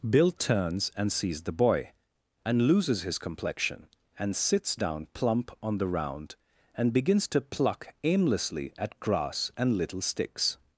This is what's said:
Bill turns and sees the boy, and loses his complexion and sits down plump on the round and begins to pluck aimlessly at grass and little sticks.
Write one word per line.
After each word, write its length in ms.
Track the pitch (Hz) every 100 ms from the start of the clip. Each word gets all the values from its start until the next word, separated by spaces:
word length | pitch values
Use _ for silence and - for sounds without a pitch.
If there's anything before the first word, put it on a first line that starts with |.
| 117
Bill 240 | 127 175
turns 600 | - - 110 87 92 - -
and 140 | 104
sees 320 | - 95 78
the 80 | 82
boy, 400 | 85 120 80 62 _ _ _ _ _
and 200 | 113 120
loses 400 | 123 190 160 104
his 160 | 90 82
complexion 680 | 92 80 90 - - - - _ _ -
and 180 | 104
sits 400 | 95 - 202 -
down 320 | - 92 78 78
plump 380 | - 123 113 120 -
on 160 | 110 104
the 100 | 95
round 480 | 87 73 71 76 - _ _ _
and 160 | - 120
begins 360 | 120 135 202 -
to 140 | 143
pluck 520 | - - 127 95 - _
aimlessly 720 | 151 190 175 98 - 80 67 -
at 200 | 104 -
grass 520 | - 92 71 - - -
and 200 | 127 104
little 240 | 80 95
sticks. 580 | - - - - - - _